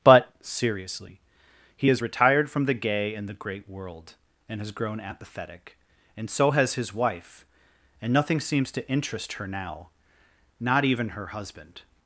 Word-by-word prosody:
But, 130 -2 +11
seriously, 95 -4 -4 0.6
he 135 - +3
has 125 -3 +4
retired 135 +5 +4
from 145 -2 0
the 135 -1 +2
gay 105 -2 -1
and 100 -1 -8
the 105 - -10
great 100 0 -9
world, 90 -4 -14 0.3
and 110 -1 -8
has 105 0 -7
grown 110 0 -5
apathetic; 95 -2 -13 0.4
and 110 0 -8
so 140 +6 +4
has 135 -3 +3
his 115 -6 -4
wife; 110 -7 -3 0.6
and 115 +2 -2
nothing 145 +2 +3
seems 140 -3 0
to - - -7
interest 135 -4 -3
her 105 - -8
now, 95 -1 -9 0.7
not 130 +4 +3
even 120 -5 +1
her 105 -2 -10
husband!" 105 -3 -12
110 Hz, 160 wpm, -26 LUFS, 100-130 Hz, 0.7 s, But